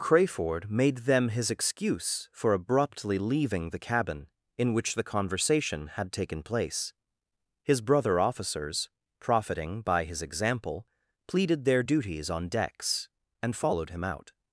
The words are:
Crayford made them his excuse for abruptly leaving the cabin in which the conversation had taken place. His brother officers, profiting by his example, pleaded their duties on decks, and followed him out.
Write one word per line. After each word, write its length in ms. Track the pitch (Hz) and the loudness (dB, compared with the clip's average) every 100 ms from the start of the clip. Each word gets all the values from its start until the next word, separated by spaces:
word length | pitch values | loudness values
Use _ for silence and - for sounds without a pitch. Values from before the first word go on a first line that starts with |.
Crayford 680 | - 160 185 - 82 82 101 | 6 6 6 0 -2 -2 -2
made 260 | 107 139 127 | 2 2 2
them 240 | 117 131 120 | 2 4 4
his 220 | 117 113 | 0 -2
excuse 760 | 113 - - 208 95 - - - | 0 -2 0 -2 -2 -2 -6 -8
for 200 | - 117 | 0 2
abruptly 680 | 98 90 131 143 - 104 98 | 2 2 2 2 -2 -2 0
leaving 500 | 104 147 135 95 82 | 2 0 0 0 -2
the 80 | 85 | -8
cabin 540 | - 117 110 76 73 _ _ - | -2 0 0 -6 -12 _ _ -2
in 160 | 123 | 0
which 220 | 113 - | 2 0
the 80 | - | -4
conversation 840 | 110 104 98 92 - 156 - 78 76 | -2 -2 0 0 2 2 0 -6 -6
had 220 | - 95 | -6 -6
taken 300 | - 92 80 | -4 -4 -6
place. 500 | 76 117 78 - - _ _ _ _ _ _ _ | -4 -2 -2 -4 -8 _ _ _ _ _ _ _
His 180 | - 135 | 0 0
brother 380 | 110 143 120 90 | 4 2 4 2
officers, 720 | 104 123 95 80 76 76 - _ _ _ | 2 0 -6 -6 -4 -6 -6 _ _ _
profiting 640 | - 113 - 82 78 107 | 2 2 2 -4 -4 -4
by 220 | 107 87 | 0 0
his 180 | 80 78 | 0 -6
example, 640 | 80 78 107 123 85 78 - _ _ _ - | -6 -2 0 0 -4 -8 -10 _ _ _ -2
pleaded 380 | 180 190 160 | 0 2 2
their 180 | 131 127 | 4 4
duties 480 | 123 151 107 76 76 | 4 0 0 -6 -4
on 180 | 82 87 | -4 -2
decks, 600 | 113 95 - - - - _ _ _ | -2 -2 -4 -4 -4 -6 _ _ _
and 140 | 120 113 | -6 -2
followed 320 | 160 85 80 | 0 0 -2
him 160 | 85 | -6
out. 260 | 92 78 - _ _ | -6 -6 -12 _ _